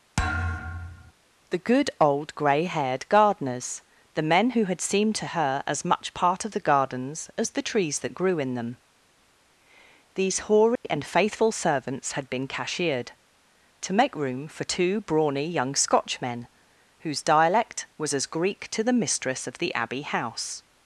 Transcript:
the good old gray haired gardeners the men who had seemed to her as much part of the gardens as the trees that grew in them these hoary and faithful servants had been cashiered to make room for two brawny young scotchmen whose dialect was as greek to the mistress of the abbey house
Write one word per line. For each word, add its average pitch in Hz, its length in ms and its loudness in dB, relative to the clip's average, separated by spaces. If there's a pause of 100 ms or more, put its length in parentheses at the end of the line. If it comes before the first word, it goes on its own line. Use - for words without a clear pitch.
(1500)
the 185 80 0
good 269 400 2
old 147 340 4
gray 147 300 2
haired 143 440 -2
gardeners 190 760 2 (320)
the 156 80 0
men 185 280 4
who 226 160 2
had 180 140 -4
seemed 208 360 0
to 151 120 -4
her 143 400 0
as - 160 -4
much - 300 0
part 180 320 0
of 208 60 -6
the 202 100 -4
gardens 135 760 0
as 220 120 -2
the - 180 -6
trees 170 320 -2
that - 140 -6
grew 180 260 0
in 131 140 -2
them 120 240 -6 (1400)
these 190 320 0
hoary 220 420 4
and 147 160 -2
faithful 208 460 2
servants 135 600 -2
had 135 180 -6
been 131 180 -4
cashiered 135 640 -4 (720)
to - 120 -6
make 247 220 2
room 139 320 -4
for - 160 -10
two 190 380 0
brawny 156 480 0
young 139 260 -2
scotchmen - 760 -2 (520)
whose 151 220 -6
dialect 165 640 2 (120)
was 147 160 -2
as 135 120 -2
greek - 440 -4
to 220 140 -2
the 240 80 2
mistress 139 560 -2
of 127 100 -12
the - 160 -4
abbey 123 280 -4
house - 640 -6 (220)